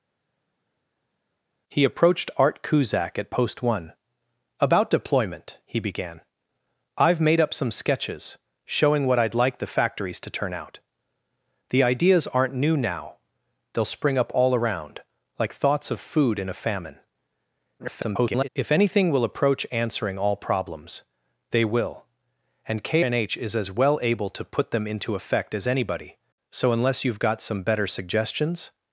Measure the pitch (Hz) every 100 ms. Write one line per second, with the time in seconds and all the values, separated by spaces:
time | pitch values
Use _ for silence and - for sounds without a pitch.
0 | _ _ _ _ _ _ _ _ _ _
1 | _ _ _ _ _ _ _ - 135 -
2 | 175 180 - - 139 - - 151 120 98
3 | 85 - 98 - 120 - 123 104 82 -
4 | _ _ _ _ _ _ 139 170 220 143
5 | - 135 104 82 - - _ 117 98 92
6 | 87 85 _ _ _ _ _ _ _ -
7 | 151 165 156 160 156 - 127 - - 135
8 | - 80 - - _ _ - - 147 147
9 | 135 123 113 113 127 - 101 - 117 -
10 | 95 90 - - 95 87 78 - _ _
11 | _ _ _ _ _ _ _ 127 123 127
12 | 180 185 - 127 131 131 151 156 110 82
13 | 76 - _ _ _ _ _ - 110 -
14 | 147 131 120 131 127 123 117 90 76 -
15 | - _ _ - 110 - 139 147 - 110
16 | - 160 135 98 95 90 117 98 82 71
17 | _ _ _ _ _ _ _ _ - -
18 | 110 98 120 123 135 - 120 156 202 202
19 | 185 139 113 - 139 135 - 117 117 -
20 | 104 95 101 101 - 98 92 78 82 -
21 | _ _ _ _ _ 117 113 117 95 71
22 | _ _ _ _ _ _ - 110 - 160
23 | 127 120 107 - 110 110 92 98 135 147
24 | 120 110 101 - 101 - - 113 107 107
25 | - 101 - 113 - 104 120 131 104 82
26 | 76 _ _ _ _ - 127 117 127 127
27 | 127 104 113 110 - 104 92 107 98 -
28 | 90 107 113 - 151 175 - _ _